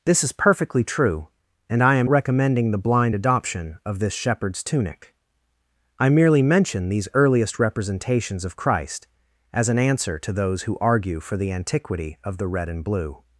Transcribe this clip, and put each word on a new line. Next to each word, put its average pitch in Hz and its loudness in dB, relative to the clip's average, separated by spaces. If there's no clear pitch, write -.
This 170 2
is 139 -2
perfectly 160 2
true, 85 0
and 120 2
I 135 6
am 123 2
recommending 131 2
the 104 0
blind 117 2
adoption 101 -2
of 101 -6
this 101 -2
shepherd's 107 -4
tunic. - -4
I 131 2
merely 151 6
mention 135 2
these 98 -2
earliest 127 2
representations 104 -2
of 87 -10
Christ, 92 -2
as 117 0
an 120 2
answer 127 0
to - -6
those 95 -2
who 104 -6
argue 98 0
for - -8
the 95 -2
antiquity 87 -6
of 95 -8
the 98 -4
red 87 -4
and 82 -6
blue. 82 -4